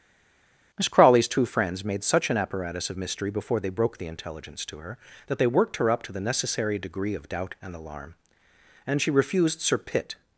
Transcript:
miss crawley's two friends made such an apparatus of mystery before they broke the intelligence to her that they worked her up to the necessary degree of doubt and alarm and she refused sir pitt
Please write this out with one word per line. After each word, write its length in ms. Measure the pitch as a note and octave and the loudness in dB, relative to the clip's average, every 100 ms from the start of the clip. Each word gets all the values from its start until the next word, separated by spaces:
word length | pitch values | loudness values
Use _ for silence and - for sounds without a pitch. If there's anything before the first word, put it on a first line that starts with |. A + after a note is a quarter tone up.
| _ _ _ _ _ _ _ - | _ _ _ _ _ _ _ -6
miss 100 | - | 2
crawley's 380 | - D3 B2 A2 | 8 10 8 4
two 180 | - | 0
friends 400 | B2 - F#2+ F#2 | 0 0 -2 -2
made 180 | G2+ G2+ | -4 -4
such 280 | - E3+ - | 0 0 2
an 60 | A2+ | -2
apparatus 520 | F#2+ G2 F2 E2+ - | -2 -4 -6 -6 -6
of 80 | |
mystery 340 | F#2 F2+ - G2+ | -6 -8 -4 -4
before 300 | G#2 - A#2 | -4 -2 -2
they 120 | F#2+ | -2
broke 260 | F#2 A2+ - | 0 -2 -2
the 100 | E2+ | -10
intelligence 580 | E2 E2+ D#2 D2+ D2 - | -8 -10 -12 -12 -12 -12
to 120 | D#2 | -12
her 180 | E2 B2 - - - | -12 -14 -18 -20 -8
that 120 | C#3 | 0
they 80 | B2 | 2
worked 300 | C3+ A3 - | 2 0 0
her 120 | A#2 | 2
up 140 | A#2 | 0
to 100 | - | -2
the 80 | G2 | -6
necessary 560 | G2+ B2+ A#2 - G#2+ G#2 | -4 -2 -4 -2 -2 -2
degree 380 | F#2 F#2+ G2+ | -6 -6 -4
of 120 | F#2+ D2 | -6 -6
doubt 280 | F2 F#2 - | -8 -8 -10
and 160 | G2 | -14
alarm 380 | E2+ D#2+ D2 C#2+ - _ _ _ _ _ - | -12 -12 -12 -14 -18 _ _ _ _ _ -12
and 160 | - C#3+ | -2 0
she 80 | E3 | 4
refused 520 | C#3 B2+ F#3+ E3 - | 4 4 2 2 0
sir 180 | - B2 | 0 0
pitt 380 | - A#2 - - _ | 0 -2 -2 -18 _